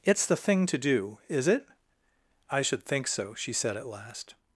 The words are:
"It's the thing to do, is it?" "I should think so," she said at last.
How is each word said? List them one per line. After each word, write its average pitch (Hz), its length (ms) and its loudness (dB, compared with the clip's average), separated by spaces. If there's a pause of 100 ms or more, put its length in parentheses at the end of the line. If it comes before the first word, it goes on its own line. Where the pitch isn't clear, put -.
"It's 202 220 4
the 175 120 2
thing 185 300 2
to 170 100 0
do, 117 420 0 (100)
is 143 180 0
it?" 240 180 2 (840)
"I 139 120 0
should 135 240 -2
think 135 220 -2
so," 104 260 -4
she - 200 -8
said 110 240 -2
at 120 100 -10
last. 107 480 -16 (200)